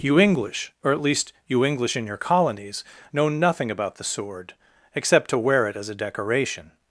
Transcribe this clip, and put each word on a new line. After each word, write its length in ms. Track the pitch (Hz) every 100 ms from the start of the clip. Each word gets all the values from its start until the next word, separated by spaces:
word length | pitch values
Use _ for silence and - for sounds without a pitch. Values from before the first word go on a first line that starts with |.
You 160 | 139 147
English, 540 | 202 156 104 - - _
or 80 | 139
at 100 | 151
least 300 | 147 147 - _ _
you 200 | 127 139
English 300 | 135 120 131
in 80 | 107
your 100 | 101
colonies, 720 | - 180 160 101 101 104 - - -
know 180 | 143 151
nothing 420 | 151 175 165 123
about 260 | 104 101 -
the 60 |
sword, 500 | 98 - 101 92 90 - _ _ _
except 360 | - - 160 -
to 80 | 131
wear 280 | 117 135 107
it 80 |
as 140 | 101 101
a 60 |
decoration!" 760 | 104 104 - 104 127 127 - 80 _ _